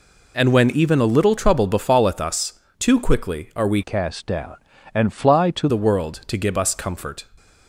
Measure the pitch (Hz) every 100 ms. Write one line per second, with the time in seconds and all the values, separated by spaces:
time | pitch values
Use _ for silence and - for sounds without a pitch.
0 | _ _ _ 120 127 127 123 143 160 151
1 | 113 123 208 214 214 156 101 101 - 127
2 | 104 - 80 - - _ _ _ - 254
3 | - 123 - 80 - - 107 104 - 104
4 | 85 - - 85 65 - _ _ - 110
5 | 110 - 135 151 180 - 151 113 107 98
6 | 80 - - 104 101 95 95 - 95 87
7 | 73 - - _ _ _